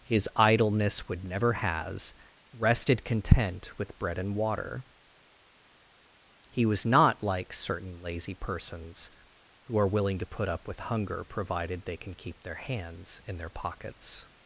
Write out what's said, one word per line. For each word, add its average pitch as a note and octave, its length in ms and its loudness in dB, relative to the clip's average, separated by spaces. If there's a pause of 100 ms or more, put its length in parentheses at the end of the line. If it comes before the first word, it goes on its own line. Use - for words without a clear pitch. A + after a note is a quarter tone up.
His A2 340 2
idleness G#2+ 720 4
would F2+ 200 -6
never G#2 260 0
has F2+ 600 -4 (380)
rested A#2 520 2
content G#2 720 6
with - 200 -8
bread F2 200 -4
and G2 160 -4
water; A2 500 -4 (1700)
he B2 140 0
was G#2+ 220 2
not C3 360 6
like F#2+ 300 -2
certain F2 480 -6
lazy F2 340 -6
persons E2 760 -8 (540)
who A#2 120 -4
are G#2 100 6
willing G2 320 2
to - 80 -4
put G2+ 220 -4
up E2+ 180 -4
with G2+ 120 -8
hunger F2+ 440 -4
provided F2 600 -4
they E2+ 140 -6
can F#2 160 -12
keep - 300 -14
their E2+ 100 -10
hands F2 720 -8
in F#2+ 100 -8
their E2+ 140 -8
pockets. - 760 -8 (180)